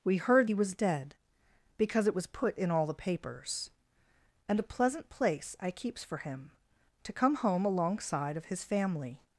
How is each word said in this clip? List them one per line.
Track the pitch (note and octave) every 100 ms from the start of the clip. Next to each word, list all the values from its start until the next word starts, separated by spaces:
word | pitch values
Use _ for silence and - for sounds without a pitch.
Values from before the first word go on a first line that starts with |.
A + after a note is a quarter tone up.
We | F#3+ F#3
heard | - B3+
he | A3+
was | G#3 G3+
dead, | F3+ G3 D3+ C#3 - _ _ _ _ _ -
because | G#3+ A3+ G#3
it |
was | F#3 F3
put | - A#3+ -
in | F3+
all | E3 D#3
the |
papers; | D3 - F3 C3 B2 - - - _ _ _ _ _ _ _ -
and | G#3
a | G#3+
pleasant | - B3+ D#4 -
place | - A#3 D3+ - -
I | F#3
keeps | - A#3+ -
for | - D#3
him, | D3+ C3+ E3 _ _ _ _ _
to | -
come | - C4
home | D4 A3 F3+ G3+
alongside | F#3 E3+ G#3+ - D3 C#3+ D#3
of | -
his | F#3
family. | - G3+ F#3+ D#3+ B2+ C3 _